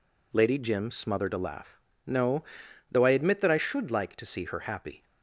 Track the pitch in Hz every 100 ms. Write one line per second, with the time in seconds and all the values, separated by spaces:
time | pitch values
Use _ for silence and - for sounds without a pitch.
0 | _ _ _ 110 113 139 117 101 110 -
1 | - 98 95 92 87 73 - _ _ _
2 | - 131 123 147 - - - - _ 127
3 | 127 135 160 196 185 156 - 277 180 110
4 | 95 - 113 - 87 87 - 98 78 -
5 | _ _